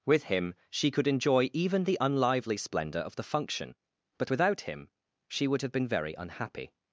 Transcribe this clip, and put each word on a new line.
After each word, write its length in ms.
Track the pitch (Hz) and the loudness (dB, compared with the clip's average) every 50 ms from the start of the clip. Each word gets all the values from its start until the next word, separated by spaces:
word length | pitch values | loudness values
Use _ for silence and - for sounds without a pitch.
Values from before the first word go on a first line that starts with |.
| _ | _
With 180 | 135 151 156 - | 4 4 4 4
him 320 | - 98 92 90 90 90 _ _ _ | 0 0 0 0 -2 -6 _ _ _
she 220 | - - - 147 | -4 0 0 2
could 160 | 135 147 139 | 2 2 2
enjoy 420 | 143 139 131 - 147 131 127 131 - - | 2 2 2 4 4 4 4 4 2 0
even 300 | 160 175 185 190 190 180 | -2 0 2 0 0 0
the 140 | 185 190 - | 0 0 0
unlively 560 | 127 139 139 135 127 123 131 131 117 113 107 | 0 2 2 2 2 2 2 0 0 -2 -4
splendour 440 | 104 - - - 85 78 78 76 85 | -4 -4 -2 -2 -2 -2 0 -4 -4
of 140 | 78 92 - | -4 -4 -6
the 80 | - 113 | -8 -6
function, 520 | - - 151 147 - - - 73 62 64 _ _ _ _ _ _ _ _ | -2 -4 -4 -2 -4 -8 -8 -8 -10 -12 _ _ _ _ _ _ _ _
but 140 | _ 131 - | _ -2 -2
without 320 | 135 123 175 196 202 - | 2 2 2 2 2 -2
him 280 | - - 76 73 71 _ _ _ _ _ _ _ _ | -6 -8 -8 -10 -12 _ _ _ _ _ _ _ _
she 200 | _ - - 143 | _ -2 -2 0
would 140 | 135 139 131 | 2 2 0
have 100 | 139 127 | -2 -2
been 160 | - 135 127 | 0 -2 0
very 280 | 120 110 85 78 78 78 | 2 0 0 0 -2 -6
unhappy. 560 | 80 87 85 87 - 120 113 - - - - _ _ _ _ | -8 -10 -10 -6 -8 -8 -8 -6 -10 -12 -12 _ _ _ _